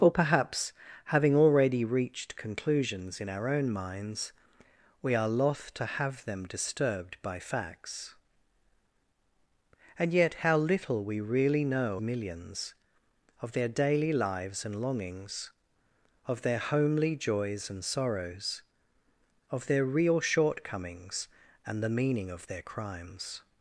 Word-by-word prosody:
Or 175 - +11
perhaps, 170 -1 +3 0.3
having 150 -1 +5
already 135 -5 +7
reached 125 +2 -2
conclusions 110 -5 -2
in 105 - -5
our 100 +5 -4
own 140 -1 +2
minds, 105 +3 -5 0.7
we 130 - +2
are 110 -2 +3
loth 140 +5 +1
to - - -3
have 135 -3 -3
them 95 -4 -6
disturbed 90 +1 -2
by 90 -3 -6
facts. - - -7 1.8
And 170 0 +2
yet 175 -2 +5
how 160 -1 +4
little 155 - +1
we 105 +1 -4
really 135 +7 +3
know 130 -8 0
millions, 105 -7 -5 0.7
of 120 0 -8
their 120 -2 +1
daily 150 +5 +2
lives 95 -6 -1
and 105 -2 -6
longings, 100 -6 -5 0.8
of 125 -2 -3
their 120 -2 +1
homely 150 +3 +3
joys 100 -6 -2
and 95 -2 -9
sorrows, 100 -5 -2 0.9
of 130 -2 -5
their 135 0 +3
real 165 +5 +4
shortcomings 95 - 0 0.4
and 110 0 -4
the 110 - +1
meaning 120 -4 0
of 85 -1 -11
their - - -8
crimes! 95 -3 -9
120 Hz, 125 wpm, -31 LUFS, 100-145 Hz, 1.8 s, Or